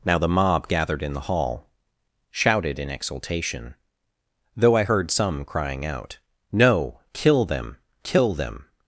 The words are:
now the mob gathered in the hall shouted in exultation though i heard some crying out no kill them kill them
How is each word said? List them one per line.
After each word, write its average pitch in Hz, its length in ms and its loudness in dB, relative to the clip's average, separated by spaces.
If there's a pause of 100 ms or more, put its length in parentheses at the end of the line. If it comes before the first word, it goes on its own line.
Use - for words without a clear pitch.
now 87 140 2
the 82 120 0
mob 90 380 2
gathered 80 360 -2
in 73 100 -6
the 67 140 -8
hall 71 400 -4 (680)
shouted 82 460 0
in 71 100 -6
exultation 67 840 -8 (800)
though 117 200 6
i 107 100 4
heard 98 260 2
some 85 340 -2
crying 69 400 -6
out 71 360 -8 (320)
no 101 480 2 (120)
kill 139 340 2
them 64 320 -6 (260)
kill 117 300 2
them 64 360 -8 (180)